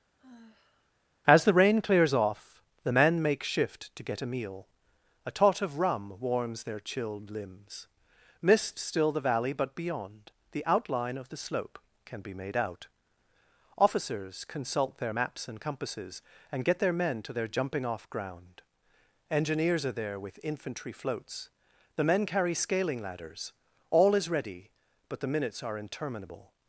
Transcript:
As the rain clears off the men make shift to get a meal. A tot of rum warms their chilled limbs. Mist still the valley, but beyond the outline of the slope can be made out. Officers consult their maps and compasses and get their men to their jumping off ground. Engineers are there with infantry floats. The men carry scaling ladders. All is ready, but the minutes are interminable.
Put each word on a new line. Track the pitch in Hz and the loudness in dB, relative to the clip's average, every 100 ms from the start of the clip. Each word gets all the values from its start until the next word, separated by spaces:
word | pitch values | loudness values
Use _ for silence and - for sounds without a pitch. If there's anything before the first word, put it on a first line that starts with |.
| _ _ 262 233 226 220 _ _ _ _ _ _ - | _ _ -20 -20 -20 _ _ _ _ _ _ _ 8
As | 160 | 8
the | 208 | 8
rain | 180 196 220 | 8 6 4
clears | - 185 156 | 4 4 6
off | 131 107 107 - - _ _ | 4 2 0 -14 -20 _ _
the | 139 | 2
men | 123 151 170 | 6 6 6
make | 156 143 | 0 -2
shift | - - 123 - - - | -2 0 -2 -2 -18 -10
to | |
get | - 104 | -8 -6
a | 123 | -4
meal. | 127 101 95 - _ _ _ _ _ | -4 -6 -8 -14 _ _ _ _ _
A | - | -12
tot | - 202 180 | 4 4 4
of | 185 143 | -4 0
rum | 180 117 101 95 | 0 0 -6 -6
warms | 123 123 120 113 | -2 0 -2 -6
their | - 107 | -8 -8
chilled | - - 113 104 104 | -6 -6 -4 -6 -8
limbs. | 107 98 92 101 - - _ _ _ _ _ | -8 -8 -14 -18 -18 -18 _ _ _ _ _
Mist | 165 214 - - | 6 6 4 -10
still | - 170 156 | -4 2 2
the | 151 | 2
valley, | 131 113 127 | 2 2 0
but | 143 131 | -2 -4
beyond | - 170 147 98 107 - _ _ | -4 -6 -6 -8 -14 -20 _ _
the | 147 151 | -6 0
outline | 196 - 127 120 135 | 0 0 -4 -2 -6
of | 127 | -10
the | 151 | -12
slope | - 131 - - _ _ | -6 -6 -6 -16 _ _
can | - 113 | -14 -12
be | 98 | -10
made | 92 95 117 | -8 -2 0
out. | 104 85 - _ _ _ _ _ _ _ _ - | -2 -4 -18 _ _ _ _ _ _ _ _ 4
Officers | 208 208 - 110 95 - | 4 4 -4 -8 -8 -12
consult | - 151 127 156 131 - | -10 -10 -4 0 -2 -2
their | 120 | -4
maps | 110 123 - - | -2 -2 -4 -12
and | 110 | -8
compasses | 156 139 127 - 90 - _ - - | -8 -6 -8 -8 -10 -12 _ -20 -8
and | 135 127 | -2 0
get | 180 | 2
their | 190 | 0
men | 170 175 113 | 0 -2 -2
to | - | -6
their | 117 113 | -6 -2
jumping | 127 135 143 | -2 -2 -2
off | 127 113 - | -4 -6 -6
ground. | 117 98 87 90 90 _ _ _ _ _ _ _ | -6 -6 -10 -18 -20 _ _ _ _ _ _ _
Engineers | 151 151 156 165 170 | -2 0 0 0 0
are | 135 | -2
there | 113 107 101 | -4 -4 -4
with | 98 - | -8 -8
infantry | 156 151 139 120 127 | -8 -6 -8 -8 -10
floats. | - 139 113 - - - _ _ _ _ - | -6 -6 -6 -8 -14 -16 _ _ _ _ -2
The | |
men | 151 190 | 2 2
carry | 208 196 175 | 2 0 0
scaling | 165 - 185 185 123 | -2 -2 -2 -2 -4
ladders. | 101 87 80 - - _ _ _ _ | -6 -10 -12 -12 -14 _ _ _ _
All | 165 196 202 | 6 6 4
is | 165 | 0
ready, | 160 117 90 101 _ _ _ _ | -4 -4 -12 -16 _ _ _ _
but | 131 | -6
the | 131 | -2
minutes | 151 127 - | 0 -2 -4
are | 120 107 | -8 -6
interminable. | 104 - 147 113 90 95 101 _ | -8 -8 -8 -8 -10 -16 -18 _